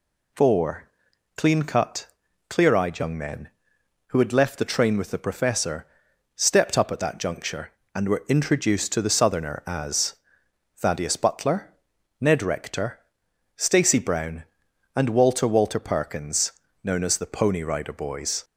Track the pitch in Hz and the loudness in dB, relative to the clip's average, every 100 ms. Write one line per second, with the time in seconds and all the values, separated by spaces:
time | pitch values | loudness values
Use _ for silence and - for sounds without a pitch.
0 | _ _ _ - 139 95 78 - _ _ | _ _ _ 2 4 4 0 -6 _ _
1 | _ _ _ - 160 156 147 120 110 - | _ _ _ -2 2 2 2 0 0 -6
2 | - _ _ _ _ - 170 104 90 82 | -14 _ _ _ _ 4 4 4 0 -4
3 | 82 82 73 76 76 _ _ _ _ _ | -6 -6 -8 -10 -14 _ _ _ _ _
4 | _ 127 110 123 135 - - - 117 104 | _ 0 2 2 2 0 -4 0 2 0
5 | 95 92 98 - 127 113 85 78 - _ | -4 -6 -6 -2 -2 -2 -4 -6 -10 _
6 | _ _ _ - - 208 - - 107 - | _ _ _ -2 2 4 2 0 0 -2
7 | 85 - 92 85 - 76 - _ _ 98 | -6 -4 -6 -6 -8 -10 -12 _ _ -4
8 | 101 104 - 147 147 143 107 101 - - | 0 0 2 0 2 0 2 0 0 -2
9 | 104 - 113 90 76 - - 87 73 - | 0 2 2 2 -6 -8 -8 -8 -4 -4
10 | - - _ _ _ _ _ _ 101 87 | -4 -8 _ _ _ _ _ _ -2 0
11 | 85 - - - 135 185 - _ _ _ | -4 0 -2 0 -4 -4 -8 _ _ _
12 | _ _ 143 151 95 71 - - 110 - | _ _ 0 2 0 -4 -6 -8 -8 -8
13 | _ _ _ _ _ - - 202 - 120 | _ _ _ _ _ -8 2 4 4 2
14 | - 85 80 80 - _ _ _ _ 131 | 0 -4 -4 -10 -16 _ _ _ _ -2
15 | 131 113 127 127 120 110 107 110 - 85 | 0 4 4 4 2 2 2 -2 -2 -4
16 | 76 76 73 76 - _ _ _ 98 90 | -2 -8 -6 -4 -4 _ _ _ -4 -2
17 | 90 - 90 - 107 92 80 76 73 73 | -2 -4 -6 0 0 0 -2 -4 -6 -10
18 | 73 69 73 - - | -8 -8 -8 -8 -10